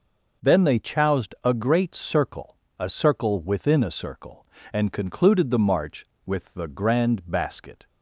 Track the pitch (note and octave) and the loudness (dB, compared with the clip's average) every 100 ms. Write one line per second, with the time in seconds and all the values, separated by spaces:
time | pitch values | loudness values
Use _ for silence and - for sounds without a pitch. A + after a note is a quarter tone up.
0 | _ _ _ _ B2 F3+ E3+ A#2 - - | _ _ _ _ 4 6 6 2 0 0
1 | D3+ C#3+ G#2+ - B2+ A#2+ A#2+ E3+ F#3+ - | 2 0 -2 -4 -2 0 0 0 0 -8
2 | - D3+ C3+ - - _ _ - F#2 - | -2 0 0 -6 -14 _ _ -8 -8 0
3 | A#2 A2+ A2+ G2+ D#2+ G2+ C#3+ D#3 G2+ - | 0 0 -2 -2 -2 -2 2 2 0 -4
4 | - C#2 - - _ - - G#2 G#2 - | -12 -12 -18 -20 _ -20 -8 -4 -2 -4
5 | F#2+ - F#3 G3 C3+ A#2 G2+ F2 D2+ - | -6 2 4 4 2 2 2 0 -4 -14
6 | - _ - F#2+ _ F2+ E2 C#2 G#2 A#2+ | -20 _ -6 -6 _ -10 -8 -4 0 2
7 | A#2+ A2 F2 F2 D2+ - - - _ _ | 0 -2 -2 -4 -4 -10 -20 -20 _ _